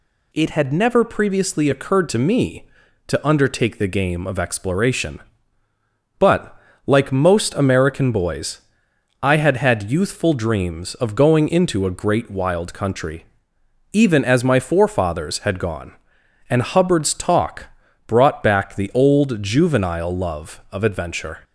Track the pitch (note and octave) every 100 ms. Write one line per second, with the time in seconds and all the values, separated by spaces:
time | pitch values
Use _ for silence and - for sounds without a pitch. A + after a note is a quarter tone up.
0 | _ _ _ - D#3 E3 C3+ D3+ A#3+ A#3+
1 | A3+ - G#3 F#3+ F#3+ - D3+ B2+ - G3
2 | E3+ A2+ C#3+ A#3+ F#2+ D2 - _ _ _
3 | - - C#3 D#3 C3+ - A#2 - G2+ G2
4 | F#2 F2 F#2+ F#2 F2 - F#2+ F2+ B2 B2
5 | D#2+ C#2 - _ _ _ _ _ _ _
6 | _ _ G3 G2+ - - _ _ - C#3
7 | C#3 C3 E3 G#3+ - - C3+ B2+ C3+ -
8 | C3 G#2 F2 D2 D#2+ - _ _ _ _
9 | _ _ C3+ D3+ D3+ B2 C3+ A2+ G2+ D3+
10 | G3 - C3 C3 A2 G#2+ F2+ E2 F2+ -
11 | A#2 G#2 D3 D#3+ D3+ E3+ F3 G2 F#2+ F2+
12 | G#2 G#2+ - G2 F#2 F2 F2 - G2 F#2
13 | E2 D#2+ _ _ _ _ _ _ _ G3+
14 | A3+ D#3 A#2 B2+ B2+ C3 - E3+ G#3 -
15 | F2+ E2+ D#2 E2 G#2+ F#2 F2+ D2 C2 -
16 | _ _ _ _ _ B2 A#2 F#3 F3+ E3+
17 | D3 - - E3+ D#2+ - - _ _ _
18 | - A2+ C#3+ - A2 G2 - - G2+ B2
19 | C#3 C#3+ C#3+ G#2+ G2+ B2 F3+ C3 F2+ E2+
20 | E2+ F#2 F2+ D2+ D#2+ - - G2+ G#2+ F#2
21 | E2+ - D#2 D#2+ _